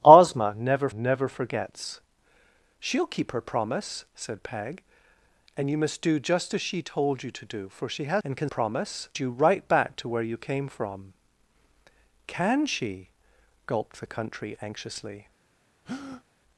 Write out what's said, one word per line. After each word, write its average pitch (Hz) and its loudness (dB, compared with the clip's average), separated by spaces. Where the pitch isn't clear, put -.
"Ozma 143 10
never 135 0
never 127 0
forgets. - -6
She'll 320 -2
keep - -4
her 120 -2
promise," 123 -4
said - -10
Peg. 120 -8
"And 139 -2
you 151 0
must 151 -2
do 156 2
just 170 -2
as 196 -2
she 175 -6
told 143 -2
you 120 -8
to - -16
do 101 -10
for 131 -8
she 147 -6
has 185 -2
and 135 -6
can 147 -4
promise 123 -4
you 127 -2
right 156 2
back 151 2
to - -10
where 117 -2
you 113 -6
came 139 -6
from." 98 -10
"Can 262 0
she?" 95 -6
gulped - -4
the - -12
Country 110 -8
anxiously. 104 -12